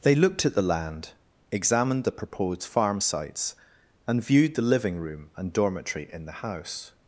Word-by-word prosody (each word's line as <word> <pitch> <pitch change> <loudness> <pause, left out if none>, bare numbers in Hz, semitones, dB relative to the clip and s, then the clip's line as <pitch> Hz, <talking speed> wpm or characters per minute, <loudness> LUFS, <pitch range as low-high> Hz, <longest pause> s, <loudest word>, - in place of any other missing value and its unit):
They 140 0 +6
looked 185 +3 +4
at 150 - +2
the 100 - +3
land, 80 -3 -3 0.4
examined 120 +6 +2
the - - +2
proposed 90 -2 -5
farm 100 -4 +1
sites, - - 0 0.5
and 120 0 +1
viewed 145 +5 +5
the - - 0
living 115 -7 +2
room 75 -2 -10
and 95 -1 -7
dormitory 90 -7 -1
in 80 -2 -11
the 80 - -12
house. - - -8
100 Hz, 170 wpm, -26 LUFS, 85-130 Hz, 0.5 s, They